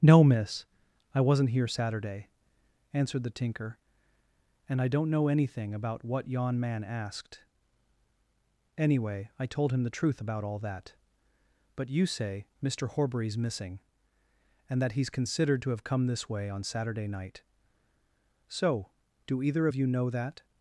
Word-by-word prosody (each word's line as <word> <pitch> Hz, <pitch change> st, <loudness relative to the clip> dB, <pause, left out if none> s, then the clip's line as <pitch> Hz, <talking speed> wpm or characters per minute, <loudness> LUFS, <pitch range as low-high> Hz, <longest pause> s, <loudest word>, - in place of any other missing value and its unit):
"No, 160 Hz, +1 st, +14 dB
miss, 115 Hz, -8 st, +5 dB, 0.5 s
I 135 Hz, -, +4 dB
wasn't 140 Hz, -1 st, +5 dB
here 125 Hz, -1 st, +2 dB
Saturday," 110 Hz, -4 st, -3 dB, 0.6 s
answered 140 Hz, -2 st, 0 dB
the 120 Hz, -, -4 dB
tinker, 115 Hz, -1 st, -5 dB, 0.9 s
"and 130 Hz, -2 st, 0 dB
I 130 Hz, -, +3 dB
don't 150 Hz, +4 st, +2 dB
know 150 Hz, -1 st, +4 dB
anything 130 Hz, -8 st, 0 dB
about 115 Hz, +1 st, -5 dB
what 125 Hz, +2 st, -3 dB
yon 125 Hz, -1 st, 0 dB
man 115 Hz, -3 st, -2 dB
asked, 110 Hz, -1 st, -8 dB, 1.4 s
anyway 115 Hz, -9 st, +1 dB
I 130 Hz, -, -3 dB
told 145 Hz, +4 st, 0 dB
him 130 Hz, -1 st, +2 dB
the 120 Hz, -2 st, -3 dB
truth 155 Hz, -4 st, +1 dB
about 110 Hz, -1 st, -4 dB
all 105 Hz, 0 st, -4 dB
that. 100 Hz, -3 st, -9 dB, 0.8 s
But 135 Hz, -1 st, -5 dB
you 170 Hz, +7 st, +3 dB
say 100 Hz, -, -4 dB, 0.2 s
Mister 135 Hz, -1 st, -1 dB
Horbury's 125 Hz, -6 st, -1 dB
missing, 105 Hz, -5 st, -4 dB, 0.9 s
and 130 Hz, 0 st, +1 dB
that 125 Hz, -4 st, +1 dB
he's 135 Hz, -3 st, 0 dB
considered 140 Hz, +1 st, +1 dB
to 130 Hz, -, -1 dB
have 115 Hz, -2 st, -4 dB
come 130 Hz, -2 st, +1 dB
this 120 Hz, -3 st, -2 dB
way 100 Hz, -2 st, -4 dB
on 100 Hz, 0 st, -6 dB
Saturday 115 Hz, 0 st, -3 dB
night. 95 Hz, -2 st, -9 dB, 1.1 s
So -, -, 0 dB, 0.3 s
do 130 Hz, -1 st, -1 dB
either 155 Hz, +3 st, +3 dB
of 155 Hz, -3 st, +3 dB
you 135 Hz, 0 st, +2 dB
know 125 Hz, -1 st, +1 dB
that?" 125 Hz, +4 st, -5 dB
125 Hz, 155 wpm, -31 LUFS, 110-135 Hz, 1.4 s, No